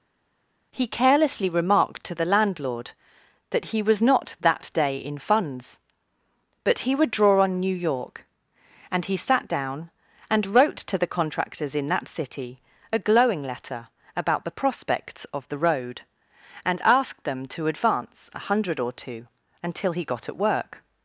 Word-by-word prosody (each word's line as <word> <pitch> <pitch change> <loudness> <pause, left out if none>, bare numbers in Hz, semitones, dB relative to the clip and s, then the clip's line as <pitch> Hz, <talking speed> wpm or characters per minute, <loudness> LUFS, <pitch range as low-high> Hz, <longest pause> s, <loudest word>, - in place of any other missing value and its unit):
He 255 -1 -1
carelessly 260 -4 +4
remarked 175 +3 +2
to 175 - -4
the 165 - -1
landlord 165 - 0 0.6
that 485 - -1
he 220 -1 -1
was 215 0 +3
not 260 +3 +3
that 165 -2 +2
day 140 -4 +1
in 145 +2 -8
funds, 145 - -1 0.8
but - - +1
he 265 - +3
would 305 -3 +2
draw 200 -3 +6
on 185 -1 0
New 190 0 0
York, 160 -8 -4 0.6
and 180 -1 -1
he 195 -1 -1
sat 260 +8 +2
down 140 +4 -4 0.4
and 210 -2 +1
wrote 265 +5 +6
to 190 - -1
the 180 -1 -1
contractors 155 -3 -3
in 145 -1 -1
that - - -1
city 130 -4 -5 0.3
a 225 - +3
glowing 220 - +4
letter 125 -3 -8 0.3
about - - 0
the - - -7
prospects - - -2
of 140 -3 -7
the 145 - -5
road, 140 -6 -1 0.6
and 180 0 0
asked 265 0 +4
them 135 -2 -4
to 155 +4 -4
advance 220 +8 -1
a - - -9
hundred 200 -7 -1
or 125 0 -2
two, 120 -2 -8 0.3
until 175 +2 -2
he 175 0 -4
got 125 -4 -5
at - - -9
work. - - -1
175 Hz, 160 wpm, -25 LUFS, 140-215 Hz, 0.8 s, draw